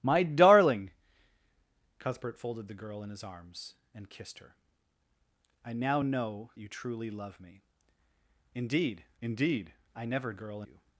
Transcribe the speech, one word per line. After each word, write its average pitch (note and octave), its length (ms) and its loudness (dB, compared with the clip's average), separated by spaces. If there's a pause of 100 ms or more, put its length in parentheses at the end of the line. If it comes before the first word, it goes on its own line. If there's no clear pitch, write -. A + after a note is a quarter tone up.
"My D3+ 200 4
darling!" D#3 680 8 (1080)
Cuthbert A#2+ 360 -6
folded A2+ 320 -8
the G#2+ 60 -14
girl G#2 300 -10
in G#2 80 -10
his G#2 120 -14
arms F2 520 -16 (180)
and G2+ 160 -16
kissed - 300 -18
her. - 160 -20 (1080)
"I A#2+ 100 -10
now C3+ 280 0
know A#2 580 -4
you G#2+ 100 -14
truly A2+ 420 -8
love G2+ 300 -12
me. F2+ 240 -20 (880)
Indeed B2 520 -2 (140)
indeed, A#2+ 540 -2 (200)
I A#2 80 -10
never B2 300 -4
girl G#2 300 -12
you." - 200 -18 (180)